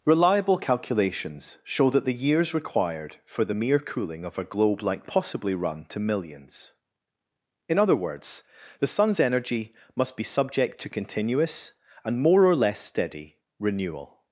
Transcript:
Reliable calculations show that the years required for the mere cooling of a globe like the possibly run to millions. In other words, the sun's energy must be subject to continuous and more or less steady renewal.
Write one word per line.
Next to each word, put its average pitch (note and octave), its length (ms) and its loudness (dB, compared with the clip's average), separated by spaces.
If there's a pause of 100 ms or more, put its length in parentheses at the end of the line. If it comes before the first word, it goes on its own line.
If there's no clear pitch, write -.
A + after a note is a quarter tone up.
Reliable F#3 540 4
calculations G2 1040 -2
show C3+ 280 2
that B2+ 140 2
the B2+ 80 0
years D3 420 0
required E2+ 680 -4
for - 220 -2
the G2 80 -4
mere A#2+ 300 2
cooling E2+ 420 -6
of F2 160 -6
a F#2 60 -6
globe G#2 360 0
like G2 220 -2
the - 80 -16
possibly G#2 460 -2
run D#2+ 320 -4
to - 120 -8
millions. F2 760 -6 (960)
In E3 80 2
other G3+ 180 4
words, D#2+ 480 -6 (360)
the C#3+ 60 2
sun's G#3 340 2
energy B2 520 0 (240)
must B2 220 -2
be A2 60 -4
subject C3 560 0
to - 100 -8
continuous A2+ 840 -2 (300)
and A#2+ 160 -2
more F3+ 240 6
or F3+ 100 6
less G#2+ 260 2
steady D#2 580 -4 (200)
renewal. F#2+ 640 -4 (120)